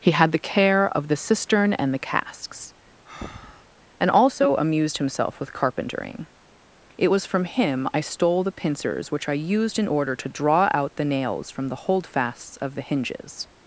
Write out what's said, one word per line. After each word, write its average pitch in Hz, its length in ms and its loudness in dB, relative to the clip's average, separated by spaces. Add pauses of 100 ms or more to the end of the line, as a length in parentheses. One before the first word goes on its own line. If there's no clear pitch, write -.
He 180 100 6
had 160 200 6
the 160 80 0
care 196 580 2
of 147 120 -2
the 151 60 2
cistern 208 580 2
and 135 200 0
the 135 60 -2
casks, - 720 -6 (1300)
and 139 100 2
also 208 460 4
amused 156 420 0
himself 131 400 -2
with - 140 -8
carpentering; - 760 -4 (720)
it 180 140 2
was 196 160 2
from 185 180 0
him 139 480 0
I 151 80 2
stole 175 420 0
the 190 140 -4
pincers 143 560 -2
which 147 160 -4
I 147 60 -2
used 202 440 -2
in 214 80 0
order 139 300 0
to 135 140 -8
draw 151 420 4
out 143 240 -2
the 151 80 -2
nails 131 460 -2
from 135 180 -6
the 127 220 -6
holdfasts 139 680 -2
of 139 180 -6
the 135 60 -6
hinges. - 680 -6 (180)